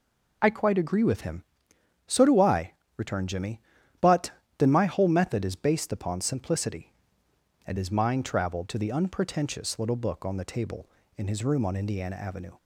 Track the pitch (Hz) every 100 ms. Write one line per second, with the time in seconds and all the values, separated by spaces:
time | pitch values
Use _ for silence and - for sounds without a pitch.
0 | _ _ _ _ 214 214 214 190 156 196
1 | 220 98 90 82 _ _ _ _ _ _
2 | _ - 269 233 190 85 85 _ _ -
3 | 110 98 92 95 98 110 _ _ _ _
4 | 175 180 - - _ - 135 151 196 -
5 | 190 165 185 107 95 92 143 156 - -
6 | 90 90 - 131 - 165 113 82 - _
7 | _ _ _ _ _ _ - 95 92 104
8 | 113 131 127 104 90 87 87 113 104 135
9 | 185 - 185 - 147 - - - 110 120
10 | 113 - 95 98 90 123 110 - - _
11 | _ - 101 107 123 147 104 98 101 101
12 | 92 95 101 92 90 -